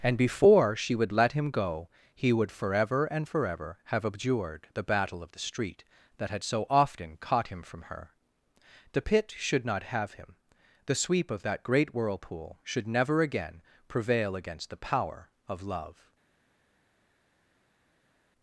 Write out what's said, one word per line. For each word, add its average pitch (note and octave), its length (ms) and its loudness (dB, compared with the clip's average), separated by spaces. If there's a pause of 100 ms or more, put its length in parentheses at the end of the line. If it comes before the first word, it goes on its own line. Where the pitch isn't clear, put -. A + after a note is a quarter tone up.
And A#2+ 140 2
before B2+ 580 8
she - 200 -2
would A2 160 0
let A2+ 220 4
him D3 180 0
go E2+ 380 -2 (240)
he B2+ 180 2
would A2+ 200 2
forever G#2+ 540 0
and D3+ 220 -6
forever E2+ 580 -4
have A2 180 -2
abjured G#2 720 -4
the G#2 100 -6
Battle F#2+ 380 -2
of F2 100 -14
the - 60 -18
Street - 460 -8 (340)
that G#2 120 -4
had G#2 140 -6
so A2 260 -4
often C3+ 480 2
caught - 300 -2
him F2 160 -10
from E2+ 200 -16
her. - 280 -14 (800)
The - 100 -2
Pit G#3+ 380 0
should C3 260 -2
not G2+ 200 -2
have G#2+ 300 -4
him; - 200 -18 (520)
the C3+ 100 0
sweep F3 340 0
of G#2+ 140 -4
that G#2 200 -2
great C#3 300 2
whirlpool F#2+ 680 -6
should G#2+ 240 -4
never C3 340 2
again F2 400 -4 (260)
prevail A2+ 460 0
against F2 360 -10
the - 80 -12
power F#2 520 -4 (180)
of F#2+ 140 -8
love. E2+ 480 -8 (2250)